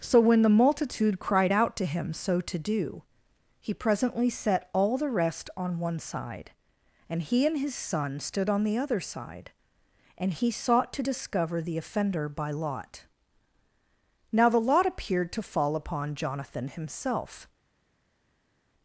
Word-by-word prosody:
So 245 - +6
when 230 0 +7
the 220 - +6
multitude 235 -3 +4
cried 190 -1 +3
out 225 +3 +3
to 190 - -1
him 170 0 -4
so 180 +1 0
to 180 0 -5
do, 210 +7 -3 0.6
he 210 - -4
presently 240 +3 +1
set 185 -5 -1
all 200 +6 +3
the 290 +1 -2
rest 165 -8 -1
on 180 -2 -3
one 170 -1 -3
side, - - -9 0.6
and 165 0 -2
he 245 - +2
and 310 0 +1
his 280 -1 -3
son 145 - -3
stood 195 +6 -3
on 205 0 +2
the 215 +1 0
other 250 -7 -1
side, - - -10 0.7
and 185 +1 -1
he 235 +9 0
sought 240 +2 +2
to 275 - -3
discover 200 -11 -2
the 165 0 -4
offender 180 -3 -2
by 150 0 -5
lot. 145 -4 -7 1.3
Now 230 +2 +7
the 235 0 +4
lot 290 +11 +4
appeared 185 - -2
to 220 - -3
fall 145 -5 -1
upon 150 -1 -5
Jonathan 140 -3 -5
himself. 165 - -6
195 Hz, 155 wpm, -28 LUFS, 165-235 Hz, 1.3 s, when